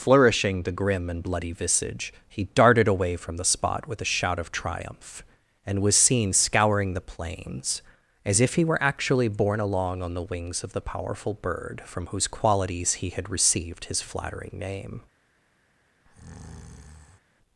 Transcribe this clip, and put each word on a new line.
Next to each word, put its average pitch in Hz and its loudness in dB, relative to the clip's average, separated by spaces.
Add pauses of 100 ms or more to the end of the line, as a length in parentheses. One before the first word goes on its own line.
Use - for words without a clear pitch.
Flourishing 110 6
the 95 -2
grim 92 0
and 85 -4
bloody 87 -4
visage, - -2 (160)
he - -4 (100)
darted 113 8
away 92 2
from 85 -8
the 92 -6
spot - 0
with - -8
a - -2
shout 87 0
of 85 -8
triumph, - -8 (400)
and 98 -2
was 101 4
seen 110 4
scouring 101 2
the 90 -8
plains, - -8 (420)
as 101 4
if 127 2
he 170 4
were 160 0
actually 139 0
borne 104 0
along 92 -2
on 87 -6
the 87 -4
wings 87 -6
of - -12
the - -4
powerful 104 -6
bird - -6
from 90 -8
whose 98 -2
qualities 92 2
he - -4
had 92 -8
received 85 0
his - -4
flattering - -8
name. 98 -8 (2500)